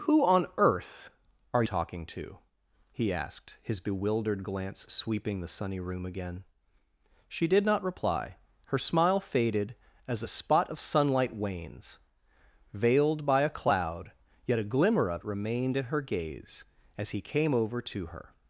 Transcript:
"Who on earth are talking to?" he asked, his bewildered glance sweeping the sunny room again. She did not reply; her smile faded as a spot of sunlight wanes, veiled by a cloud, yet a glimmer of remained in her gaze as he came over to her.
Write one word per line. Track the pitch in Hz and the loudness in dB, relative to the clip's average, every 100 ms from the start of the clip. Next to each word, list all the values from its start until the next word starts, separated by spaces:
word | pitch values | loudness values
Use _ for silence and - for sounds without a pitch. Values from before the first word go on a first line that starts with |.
"Who | - 311 | 6 6
on | 180 185 - - | 6 4 4 4
earth | 190 90 - - - _ _ _ _ | 4 4 -4 -16 -20 _ _ _ _
are | 123 | 0
talking | 113 92 82 87 82 | 2 0 -2 -6 -10
to?" | - 76 - _ _ _ _ _ | -10 -10 -12 _ _ _ _ _
he | - 110 | -2 0
asked, | 87 76 - - - | 0 -4 -10 -18 -12
his | - 113 | -6 -4
bewildered | - 98 101 110 107 101 | -2 -2 0 0 0 -2
glance | 95 95 95 - - | -2 -4 -4 -8 -4
sweeping | - - 107 - 98 | -4 -2 -2 -2 -4
the | 85 | -4
sunny | - 98 95 | -4 -4 -4
room | 90 90 92 | -4 -4 -6
again. | 92 90 90 - _ _ _ _ _ _ _ _ | -6 -6 -8 -12 _ _ _ _ _ _ _ _
She | - 165 | -2 2
did | 190 | 4
not | 208 208 | 4 0
reply; | 190 185 101 80 53 - _ _ | -2 -2 0 0 -4 -12 _ _
her | _ 135 | _ -4
smile | - 165 170 196 | 2 4 4 2
faded | - 131 117 104 104 - _ _ | 0 2 2 2 -2 -8 _ _
as | - 113 | -6 -4
a | - | -2
spot | - - 156 - | -4 2 2 2
of | 151 | -6
sunlight | - 156 147 131 131 | 2 4 4 4 0
wanes, | 110 101 90 82 58 - - _ _ _ _ _ _ _ | 0 -4 -4 -8 -14 -18 -20 _ _ _ _ _ _ _
veiled | 104 117 135 147 156 143 | 0 4 6 4 0 2
by | 135 | 2
a | 151 | 2
cloud, | - - 95 85 85 90 _ _ _ | 0 2 2 0 -6 -12 _ _ _
yet | - 117 | -2 -2
a | 104 | 0
glimmer | 127 185 220 101 | 2 4 4 2
of | 87 | -2
remained | 104 101 104 120 131 131 | -4 -4 -2 0 0 -2
in | 123 | -2
her | 151 | -4
gaze | 139 95 80 64 - - - _ _ - | -2 -4 -4 -8 -12 -14 -16 _ _ -8
as | 101 | -4
he | 104 | -4
came | - 147 156 | -2 0 2
over | 123 110 120 | 2 0 -4
to | - 104 85 | -6 -8 -6
her. | 92 - _ | -10 -14 _